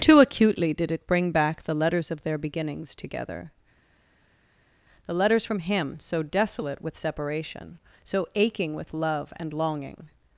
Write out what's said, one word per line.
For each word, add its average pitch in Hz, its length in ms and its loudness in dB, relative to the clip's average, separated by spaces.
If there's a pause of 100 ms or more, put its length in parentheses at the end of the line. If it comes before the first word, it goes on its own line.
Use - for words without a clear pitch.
Too 311 180 10
acutely 214 540 4
did 170 180 -2
it 165 140 -6
bring 180 240 2
back 160 360 0
the 160 100 -2
letters 165 340 0
of 151 140 -8
their 156 160 -4
beginnings 151 560 -6
together, 123 560 -10 (1500)
the 175 80 -4
letters 214 320 2
from 214 160 -4
him 165 400 -2
so 160 240 -4
desolate 180 580 -2
with 160 160 -8
separation, 156 800 -6 (260)
so 190 300 -2
aching 202 400 0
with 156 200 -10
love 156 420 -2
and 160 180 -8
longing. 151 540 -4 (300)